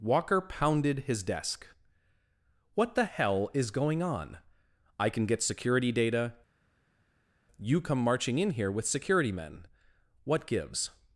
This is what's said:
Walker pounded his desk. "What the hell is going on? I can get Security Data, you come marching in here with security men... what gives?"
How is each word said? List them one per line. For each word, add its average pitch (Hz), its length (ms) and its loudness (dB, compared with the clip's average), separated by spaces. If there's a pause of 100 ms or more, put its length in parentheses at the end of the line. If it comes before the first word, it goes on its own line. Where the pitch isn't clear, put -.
Walker 160 400 4
pounded 147 600 2
his 110 200 -2
desk. 90 460 -4 (1040)
"What 233 220 0
the 247 100 4
hell 101 500 0
is 127 180 0
going 151 300 0
on? 120 380 -4 (580)
I 107 120 2
can 110 180 2
get 110 160 2
Security 123 500 0
Data, 117 440 0 (1200)
you 131 240 0
come 147 160 -2
marching 123 400 0
in 196 140 0
here 107 180 0
with 104 160 -2
security 147 460 0
men... 78 340 -10 (560)
what 156 240 -2
gives?" - 460 -4 (240)